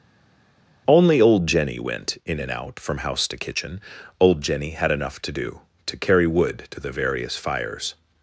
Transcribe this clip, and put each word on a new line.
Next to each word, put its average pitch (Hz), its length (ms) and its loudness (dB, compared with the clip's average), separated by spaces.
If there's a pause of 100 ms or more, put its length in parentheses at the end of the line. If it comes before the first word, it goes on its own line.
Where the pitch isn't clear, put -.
(880)
Only 160 320 8
old 107 280 6
Jenny 73 340 0
went 57 460 -8
in 76 160 -6
and 64 100 -8
out 64 260 -10
from 73 220 -6
house 69 300 -4
to - 80 -10
kitchen, - 420 -8 (400)
Old 90 220 6
Jenny 73 300 -4
had 78 200 -2
enough 69 300 -4
to - 100 -10
do 62 300 -8 (240)
to - 100 -8
carry 90 320 2
wood 82 440 0
to - 100 -12
the 69 100 -8
various 65 460 -4
fires. 60 580 -6 (280)